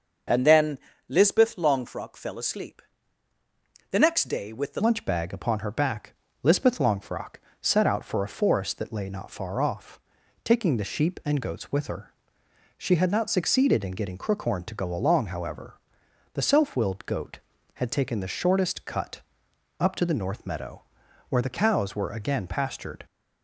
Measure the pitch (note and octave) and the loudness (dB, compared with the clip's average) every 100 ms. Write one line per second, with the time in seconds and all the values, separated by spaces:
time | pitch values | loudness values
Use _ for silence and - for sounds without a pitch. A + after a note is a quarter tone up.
0 | _ _ - B2 C3 D#3 D3+ C#3+ - _ | _ _ 0 4 8 6 6 -6 -12 _
1 | _ C#3+ G3+ - A3 - D#3+ C3+ A#2+ A2+ | _ 4 4 6 4 4 2 2 -2 -8
2 | A2 - A2+ G2+ - G#3 D3 - _ _ | -10 -8 -8 -6 -6 -6 -10 -12 _ _
3 | _ _ _ _ _ _ _ _ _ G3 | _ _ _ _ _ _ _ _ _ 2
4 | D#4+ E4 - C3 G#2 A2+ C#3 - A3 A3+ | 2 2 -2 -4 -4 -6 -4 0 0 2
5 | - E2+ E2+ F#2 - G#2+ G#2+ - C#3+ G#2 | 0 -2 -2 -4 -2 -2 -2 -2 -2 -4
6 | - _ _ _ C#3 F#3 B3+ - B2+ G2+ | -10 _ _ _ 2 4 2 2 2 2
7 | - E2+ - - _ _ - G#3 A3 G3+ | -4 -8 -8 -16 _ _ 0 2 4 2
8 | - G#2 G2+ - G3+ A#2 F#2+ - - A2 | -2 -2 -2 0 2 2 0 -6 -6 -4
9 | G2 G2 - - F#2 G#2 C#3+ G2 - - | -6 -6 -10 -8 -6 -2 -2 -2 -12 -20
10 | _ _ _ _ - A#3+ F#3 A#2+ G2+ - | _ _ _ _ 2 2 4 0 -2 0
11 | D#3+ - D3+ D3 G2+ E2 - C#3 - F2 | -2 0 -2 -2 -2 -6 -4 -4 -2 -8
12 | - _ _ _ _ _ _ _ - E3 | -10 _ _ _ _ _ _ _ 0 2
13 | F3+ G#3 A3 F#3 - - C4+ B2+ G2 F#2 | 4 0 0 -2 0 2 4 2 0 -4
14 | F#2+ F2+ - G#3 - F#2+ F2 G#2+ F#2 F2 | -4 -4 -2 0 0 -2 -4 -6 -4 0
15 | C3 E3+ G2 F2 E2 D2+ - - _ _ | 2 2 0 -4 -4 -6 -12 -18 _ _
16 | _ _ _ - - D4 D4+ - G#2 F#2+ | _ _ _ -4 2 2 2 0 0 -2
17 | - F#2 D2+ - _ _ _ - B2+ - | -4 -4 -4 -14 _ _ _ -6 -2 -2
18 | C3 A2+ F#2+ - F3+ F#3+ F#3+ - - - | 0 -2 -4 -2 0 2 0 -4 -6 -6
19 | - - _ _ _ _ _ _ F#3 - | -6 -12 _ _ _ _ _ _ -2 0
20 | E3+ C#3 F#2+ A#2 F#2+ D2+ B1 - _ _ | -2 0 -2 -4 -6 -6 -6 -12 _ _
21 | _ _ _ B2+ B2 - G#3+ E3 G2 G#2 | _ _ _ 0 0 0 2 2 0 -2
22 | F#2 G#2+ G#2 C#3 F#2 - C3+ - D#2+ - | -4 -4 -2 -2 -2 -4 -4 -6 -10 -12
23 | - _ _ _ | -16 _ _ _